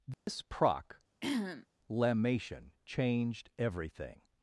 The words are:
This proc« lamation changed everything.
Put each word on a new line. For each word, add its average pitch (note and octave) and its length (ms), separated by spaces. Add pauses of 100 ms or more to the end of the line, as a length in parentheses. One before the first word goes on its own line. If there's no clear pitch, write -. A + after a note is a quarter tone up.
This - 340
proc« - 560 (920)
lamation A#2 840 (120)
changed A#2+ 720
everything. E2 640 (220)